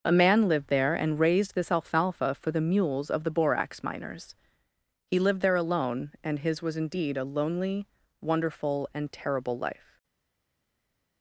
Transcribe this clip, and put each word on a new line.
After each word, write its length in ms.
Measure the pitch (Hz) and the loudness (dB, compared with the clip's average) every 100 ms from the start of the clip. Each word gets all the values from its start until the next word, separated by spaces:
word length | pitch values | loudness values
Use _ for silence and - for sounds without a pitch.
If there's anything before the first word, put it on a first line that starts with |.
A 80 | 170 | 4
man 360 | 175 180 220 208 | 6 6 6 4
lived 220 | 151 139 | 2 2
there, 260 | 139 135 | 2 2
and 240 | 165 156 151 | 0 0 2
raised 340 | 160 180 202 | 2 2 0
this 180 | - 170 | -4 -2
alfalfa 640 | 170 - 160 185 - 131 | -2 0 0 0 0 -2
for 160 | 139 - | -2 -2
the 180 | 160 160 | -2 0
mules 440 | 196 170 135 151 | 2 2 -2 -2
of 120 | 151 | -2
the 60 | 156 | -2
borax 540 | 160 156 123 - - | 0 2 0 -2 -6
miners. 500 | - - - 170 - - _ _ _ _ _ _ _ | -8 -8 -10 -12 -16 -20 _ _ _ _ _ _ _
He 80 | 180 | 2
lived 220 | 190 196 | 2 2
there 160 | 190 180 | 2 2
alone 560 | 165 175 131 123 147 - | 0 0 0 -4 -6 -8
and 160 | 156 147 | -6 -2
his 240 | 156 156 | -2 -2
was 120 | 165 | -4
indeed 420 | 156 156 180 151 135 | -4 -4 -2 -2 -2
a 80 | |
lonely, 600 | 135 143 151 175 190 196 202 _ _ _ | -4 -2 -2 -2 -2 -4 -8 _ _ _
wonderful, 720 | 151 160 160 - 147 143 139 | -2 0 0 -2 -2 -2 -4
and 160 | 151 147 | -6 -8
terrible 480 | - 143 135 127 123 | -6 -4 -2 -2 -4
life. 400 | - - _ _ _ _ _ _ _ _ _ _ _ _ _ _ | -4 -6 _ _ _ _ _ _ _ _ _ _ _ _ _ _